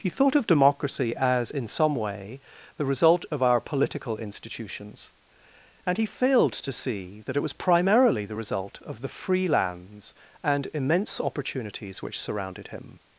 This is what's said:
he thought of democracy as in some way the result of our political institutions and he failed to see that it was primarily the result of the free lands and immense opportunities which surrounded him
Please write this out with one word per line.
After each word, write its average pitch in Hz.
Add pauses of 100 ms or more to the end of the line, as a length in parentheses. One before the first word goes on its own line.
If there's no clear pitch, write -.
he 190
thought 269
of 277
democracy 139
as 127
in 127
some 151
way 104 (360)
the 147
result 160
of 131
our 123
political 131
institutions - (760)
and 180
he 220
failed 254
to -
see 104
that 131
it 143
was 151
primarily 185
the 104
result 104
of 117
the 131
free 185
lands 98 (300)
and 143
immense 156
opportunities 113
which 113
surrounded 98
him - (200)